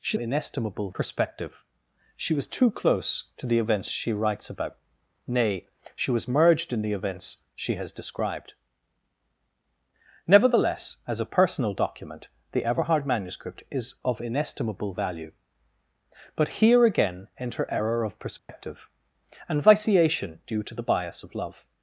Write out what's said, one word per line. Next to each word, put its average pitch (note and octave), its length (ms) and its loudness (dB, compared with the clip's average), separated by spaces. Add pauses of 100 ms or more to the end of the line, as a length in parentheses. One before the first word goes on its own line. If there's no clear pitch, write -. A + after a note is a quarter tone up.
She - 180 -4
inestimable A#2 760 -4
perspective. - 680 -6 (520)
She - 180 -2
was C#3+ 120 0
too - 240 2
close - 540 0 (140)
to C3 100 -6
the A#2 100 2
events G#2+ 320 0
she - 220 -4
writes G#2+ 360 -2
about. E2 280 -6 (500)
Nay, A2+ 400 0 (300)
she - 160 -2
was A#2 160 0
merged D3+ 440 4
in A2 100 0
the G#2+ 100 -2
events F#2+ 460 -4 (180)
she - 180 -4
has F2+ 180 -6
described. - 640 -6 (1700)
Nevertheless, G3+ 720 4 (100)
as A2+ 120 -2
a A2+ 120 -4
personal A#2+ 420 2
document, D#2+ 540 -6 (240)
the B2 120 0
Everhard C#3+ 420 0
Manuscript G2 680 -4
is B2 320 -4
of B2 180 -2
inestimable A2+ 720 -4
value. E2+ 380 -4 (1040)
But - 240 -2
here A#3+ 260 6
again G2 420 0 (100)
enter B2 300 -4
error A2+ 360 -2
of G#2+ 160 -6
perspective, - 680 -12 (600)
and D3+ 140 -2
vitiation F3 840 4
due G#2+ 160 -2
to A2 140 -10
the A#2+ 80 -6
bias F2+ 400 -2
of - 120 -14
love. F2+ 300 -8 (180)